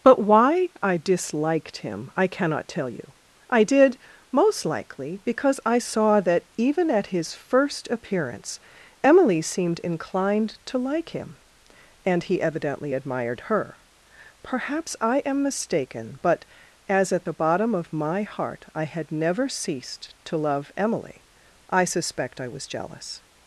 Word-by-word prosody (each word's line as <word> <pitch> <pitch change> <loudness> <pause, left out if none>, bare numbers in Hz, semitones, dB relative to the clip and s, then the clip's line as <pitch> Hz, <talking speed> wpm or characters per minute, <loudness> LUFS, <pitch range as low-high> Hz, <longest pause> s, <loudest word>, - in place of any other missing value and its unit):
"But 260 -1 +11
why 245 - +6
I 190 -3 +2
disliked 160 -3 -1
him 105 0 -10
I 190 - +5
cannot 175 -4 -2
tell - - -5
you. - - -14 0.4
I 230 -3 +7
did! 270 +1 +6 0.3
"Most 410 +11 +4
likely 150 +9 -6
because 270 +3 +1
I 230 +2 +3
saw 215 -2 +3
that 175 -3 +2
even 290 +9 +2
at 200 -6 0
his 170 -2 -3
first 275 +3 0
appearance 210 -6 -4 0.4
Emily 280 - +7
seemed 170 0 -1
inclined 195 +5 -2
to 260 - -3
like 295 +6 -3
him, - - -10 0.7
and 180 -3 +1
he 185 -3 -1
evidently 150 -3 -3
admired 125 - -5
her. 210 - -1 0.6
Perhaps 290 +6 -4
I 230 +5 +3
am 280 0 0
mistaken, 130 - -3
but, - - +2 0.4
as 195 -1 +3
at 180 -1 0
the 165 - -5
bottom 170 +8 +2
of 170 -3 -4
my 155 +5 -2
heart 205 - -7
I 155 - -2
had 155 -1 -7
never 170 - 0
ceased 175 - -6
to 165 - -3
love 145 -2 -2
Emily, 215 +3 -3 0.4
I 185 -1 +4
suspect 170 -8 -3
I 130 - -6
was - - -10
jealous. - - -10
190 Hz, 145 wpm, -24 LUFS, 160-245 Hz, 0.7 s, But